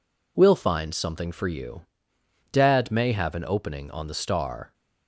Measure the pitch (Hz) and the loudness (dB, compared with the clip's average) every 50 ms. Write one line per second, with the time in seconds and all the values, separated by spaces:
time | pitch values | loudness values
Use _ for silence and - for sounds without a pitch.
0 | _ _ _ _ _ _ _ 165 185 202 190 - - 98 85 78 78 78 - - | _ _ _ _ _ _ _ 6 6 6 6 4 2 0 0 0 -4 -6 -6 -4
1 | - 85 82 - 85 85 - - 98 90 82 67 64 60 58 80 - _ _ _ | -4 -4 -4 -4 -6 -6 -4 -4 -4 -4 -4 -6 -8 -10 -12 -14 -18 _ _ _
2 | _ _ _ _ _ _ _ _ _ _ - 139 135 139 135 131 120 - 110 113 | _ _ _ _ _ _ _ _ _ _ 2 4 6 6 6 4 2 2 0 0
3 | 120 127 113 98 87 78 78 87 - - 98 107 - - 73 71 71 73 - 80 | 2 0 0 0 -2 -2 -4 -6 -4 -2 -2 -2 -2 -6 -8 -8 -10 -10 -10 -10
4 | 78 76 76 - - - 98 85 71 64 60 57 - - _ _ _ _ _ _ | -8 -8 -8 -8 -4 -2 -2 -2 -2 -4 -8 -12 -14 -16 _ _ _ _ _ _
5 | _ | _